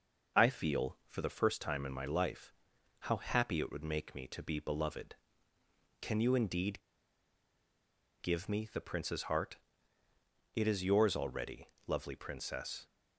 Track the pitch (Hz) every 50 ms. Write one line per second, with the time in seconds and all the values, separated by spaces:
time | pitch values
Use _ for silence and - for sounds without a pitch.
0 | _ _ _ _ _ _ _ 104 113 131 - - - 78 71 64 65 67 - _
1 | _ _ - - 76 76 - - 110 110 - - - - 73 71 69 69 67 65
2 | 67 69 76 87 90 71 57 - - - _ _ _ _ _ _ _ _ _ _
3 | - - 117 107 - - - 123 120 - 90 78 71 - - 73 73 78 78 76
4 | - - - 73 65 - - - 78 - 76 76 - 76 76 76 78 76 - -
5 | 57 - - _ _ _ _ _ _ _ _ _ _ _ _ _ _ _ _ _
6 | - - 110 107 113 123 127 127 113 95 - 87 90 101 101 - _ _ _ _
7 | _ _ _ _ _ _ _ _ _ _ _ _ _ _ _ _ _ _ _ _
8 | _ _ _ _ - 90 85 82 - - 101 107 110 107 - 87 - - - 87
9 | 80 - 87 78 - - 80 80 95 - - - _ _ _ _ _ _ _ _
10 | _ _ _ _ _ _ _ _ _ _ _ 113 107 107 104 95 92 92 101 104
11 | 110 101 80 76 69 67 64 64 60 58 58 - - - _ _ _ - 80 73
12 | - - 67 - - - 73 65 - - 67 65 64 - - - - _ _ _
13 | _ _ _